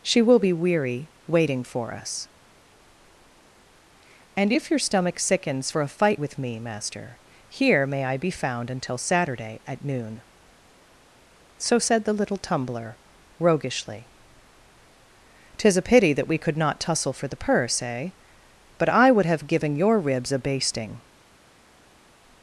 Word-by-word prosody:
She 240 - +4
will 240 +1 +7
be 195 -4 +2
weary 160 -5 -2 0.2
waiting 155 -6 +1
for 120 -2 -7
us." - - -7 2.1
"And 200 +2 +2
if 310 +6 0
your 305 - +3
stomach 185 -7 0
sickens 140 -8 0
for 155 +3 -1
a 145 - -4
fight 210 +1 +1
with 145 -1 -7
me, 120 -4 -6
master, 110 -2 -9 0.3
here 240 - +3
may 135 0 -4
I 130 +1 -2
be 185 +7 -3
found 125 -6 -5
until 125 -1 -7
Saturday 125 - -2
at 135 0 -10
noon." 120 -6 -7 1.3
So 240 - +2
said 225 -1 +2
the 215 -1 0
little 205 -1 -2
tumbler, 125 -10 -5 0.4
roguishly. 155 -7 -1 1.5
"'Tis 205 -4 +5
a - - +3
pity 210 -11 +6
that - - -2
we 160 0 +1
could 160 0 -3
not 155 -2 0
tussle 155 -6 -1
for 140 +2 -8
the - - -11
purse, 250 - +1
eh? 120 +7 -6 0.7
but - - +3
I 260 +2 +8
would 200 -7 +4
have 155 -4 -1
given 155 -2 0
your 215 +7 +4
ribs 130 -5 -2
a 135 - 0
basting." 125 -5 -3
150 Hz, 145 wpm, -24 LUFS, 130-190 Hz, 2.1 s, I